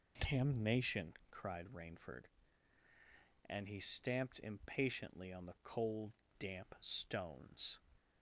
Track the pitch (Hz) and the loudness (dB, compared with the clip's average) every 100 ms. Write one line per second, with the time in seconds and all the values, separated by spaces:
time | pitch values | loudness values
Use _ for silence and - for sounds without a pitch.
0 | _ - - 139 139 127 107 123 123 104 | _ 2 4 6 6 6 6 6 6 2
1 | 80 - - - 101 87 85 87 82 85 | -2 -10 -14 -6 -4 -4 -6 -8 -10 -10
2 | - 64 - - - _ _ - - - | -8 -10 -12 -20 -20 _ _ -20 -20 -20
3 | - - - - - 101 98 101 - - | -20 -20 -20 -20 -6 -4 -2 -2 0 0
4 | - 127 131 - 110 104 - - 135 - | 2 2 0 -4 -6 -6 -4 2 2 2
5 | - - 92 90 90 - - - 113 110 | -6 -8 -8 -6 -8 -10 -4 0 2 0
6 | 107 - _ - 98 92 - - - - | -4 -10 _ -8 -6 -6 -10 -8 -2 -2
7 | - 107 87 67 80 - - - - - | 0 -2 -2 -8 -12 -4 -4 -4 -14 -20
8 | _ _ | _ _